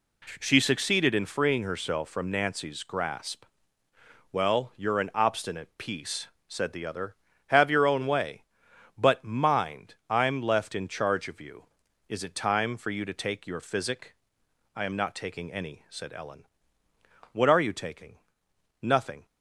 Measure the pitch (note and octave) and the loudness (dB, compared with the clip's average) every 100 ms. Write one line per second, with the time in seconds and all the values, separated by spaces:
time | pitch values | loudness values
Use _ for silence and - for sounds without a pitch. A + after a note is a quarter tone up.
0 | _ _ - - - C3+ - C3 - G3 | _ _ -18 -8 4 4 6 0 2 2
1 | D#3 A2 F#2+ - D3 C3 G2 F2 - D#2+ | 4 2 -2 0 0 0 -2 -6 -4 -4
2 | D#2 F#2 F#2 G2 G2+ - D#2 C#2+ - F#2+ | -4 -6 -2 -2 -2 -4 -10 -12 -8 -4
3 | E2+ C#2+ - - - _ _ _ _ _ | -4 -6 -10 -12 -16 _ _ _ _ _
4 | - - _ F#2+ G2 A#2 B2+ - G2+ G#2 | -20 -20 _ 0 2 2 0 -4 0 0
5 | F#2+ A2 A2+ - - E2 D#2 - - F2 | 0 2 2 2 -8 -8 -12 -14 -8 -8
6 | C#2+ - - _ _ - F2+ F2 E2 E2 | -6 -8 -10 _ _ -4 -4 -4 -8 -6
7 | G2 _ _ _ _ C#3 D3 D3+ C#3+ C#3 | -8 _ _ _ _ 6 6 4 4 2
8 | C3 C#3+ E2 C#2+ _ _ _ - - - | 0 0 -2 -8 _ _ _ -20 -20 2
9 | C3+ B2+ A2+ A#2 D#3 C3+ E2 C#2+ - - | 4 4 -2 0 2 2 0 -6 -18 -20
10 | _ A2+ C3 C3+ A#2 A2 - G2+ F#2+ - | _ 2 2 0 2 2 2 -6 -6 -2
11 | G2+ G2 - - D2 C#2 _ _ _ _ | 0 0 -2 -14 -16 -16 _ _ _ _
12 | _ G#2 F#2 - G#2 G#2 A2+ A#2+ G#2+ G2+ | _ -8 -8 -4 0 2 0 -4 -6 -6
13 | G2 F#2+ G#2 G2+ - F2 - G2+ F2+ B2+ | -6 -6 -6 -6 -6 -10 -4 -4 -2 -8
14 | - _ _ _ _ _ _ - G2+ G2 | -10 _ _ _ _ _ _ -6 -4 -2
15 | G2+ - F#2+ E2+ E2+ F#2+ E2 C#2+ _ - | -2 -4 -8 -8 -8 -8 -8 -12 _ -14
16 | D2 - D2+ C#2 _ _ _ _ _ _ | -12 -12 -14 -16 _ _ _ _ _ _
17 | _ _ - G#2+ C3 E3 B2+ F#2+ E2+ D#2 | _ _ -10 2 6 6 4 -4 -10 -12
18 | D2 - _ _ _ _ _ _ A#2 C3+ | -20 -20 _ _ _ _ _ _ 2 2
19 | - D2 _ _ | 2 -12 _ _